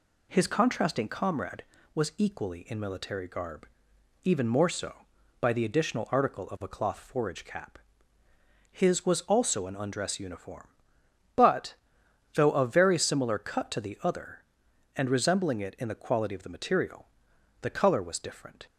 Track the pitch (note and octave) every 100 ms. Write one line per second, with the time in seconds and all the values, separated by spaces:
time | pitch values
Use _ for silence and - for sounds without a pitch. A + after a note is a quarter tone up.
0 | _ _ _ F#3 F3 - A#3+ - F3 -
1 | A2 - G3 C#3+ F2 - - _ _ -
2 | D#3 - G#3 - G2+ F2 - A2 G#2 F#2
3 | - G2 F2+ F#2+ E2+ D2+ - _ _ _
4 | _ _ F3+ D#3+ A#2 B2 F3 - - -
5 | _ _ _ _ B2 A#2 A2 D3 D#3 A#2
6 | G#2 C3 C#3 - F#2 G2+ F#2+ - G#2 -
7 | - B2+ G#2+ E2 - E2 D#2 - _ _
8 | _ _ _ _ _ _ _ - F#3 F3+
9 | F3+ E3+ - G#3+ A#3+ A2 F#2 G2 G2+ G#2
10 | F#2+ - F#2+ E2+ - E2+ - _ _ _
11 | _ _ _ - A#3 C3 - - _ _
12 | _ _ _ - D3+ C#3+ B2+ E3+ F#3+ E3+
13 | - D3 A#2+ G#2 - - - - G#2 G2+
14 | F3+ F2 D2 - _ _ _ _ _ -
15 | C3 C3 E3+ F#3+ F3+ A2+ G2 - A#2 G2+
16 | - A#2 G#2 F#2+ - - - F#3 A2+ -
17 | - _ _ _ _ _ A#2+ - G3+ C3
18 | F2 - - - - - -